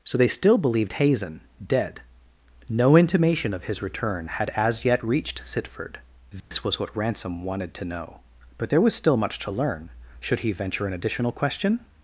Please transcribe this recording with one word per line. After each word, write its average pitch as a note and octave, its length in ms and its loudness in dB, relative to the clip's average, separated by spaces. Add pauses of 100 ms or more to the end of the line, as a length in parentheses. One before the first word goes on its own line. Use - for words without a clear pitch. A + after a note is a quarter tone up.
So - 140 -4
they B2 100 6
still G#3+ 300 4
believed A#2 360 0
Hazen G2+ 500 0 (240)
dead! G#2+ 360 -2 (680)
No A#2+ 260 6
intimation E3 580 4
of - 120 -8
his - 160 -4
return F#2 460 -4
had G#2 280 -4
as A2 300 0
yet B2 180 2
reached A#2+ 420 -2
Sitford. - 540 -8 (320)
This - 320 -6
was G2 160 -2
what G2 160 -6
Ransom G2+ 480 -2
wanted F#2 320 -6
to F#2+ 100 -6
know. E2+ 360 -10 (360)
But A2+ 120 -4
there D3+ 120 4
was A3+ 140 4
still C#3+ 220 4
much A2+ 220 -2
to - 120 -6
learn. G2 380 -4 (300)
Should - 220 -2
he A2 120 -2
venture G2 340 -4
an F#2+ 60 -4
additional A2 400 -2
question? G3 520 -2 (180)